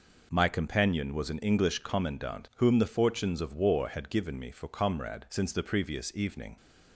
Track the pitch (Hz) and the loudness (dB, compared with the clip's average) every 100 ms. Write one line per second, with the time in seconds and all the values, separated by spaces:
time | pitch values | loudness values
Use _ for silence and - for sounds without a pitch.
0 | _ - - 87 87 - 78 104 101 82 | _ -20 -4 2 2 2 0 2 2 2
1 | 69 76 76 78 104 104 90 - - 101 | -2 -4 -4 -2 2 4 4 2 -2 -2
2 | 85 69 65 52 - - 123 120 104 - | -2 -4 -8 -8 -14 2 4 6 2 2
3 | 117 113 98 82 76 73 98 78 64 - | 2 2 -4 -2 -4 2 2 2 0 -6
4 | 71 110 87 65 62 - 78 - 101 82 | -2 -2 -2 -8 -10 -12 -12 -2 0 0
5 | 58 57 - - 95 - - 104 92 69 | -6 -10 -8 -2 -2 -2 -2 -2 -2 -6
6 | - - 101 - 53 - - - - | -8 -4 -4 -6 -14 -16 -20 -20 -20